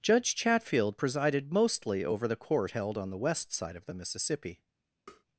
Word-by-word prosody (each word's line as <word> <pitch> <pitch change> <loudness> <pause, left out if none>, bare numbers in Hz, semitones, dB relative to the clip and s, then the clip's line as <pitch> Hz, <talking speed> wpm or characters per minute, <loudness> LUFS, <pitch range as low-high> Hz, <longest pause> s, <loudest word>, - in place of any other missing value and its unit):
Judge 235 +3 +5
Chatfield 225 - +2
presided 140 +2 0
mostly 200 - +2
over 110 +2 -1
the 115 -1 -1
court - - -1
held 105 +2 -4
on 95 -1 -6
the 95 - -8
west - - -1
side 85 - -4
of 85 - -17
the - - -9
Mississippi. 90 -1 -4
120 Hz, 165 wpm, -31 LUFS, -, -, Judge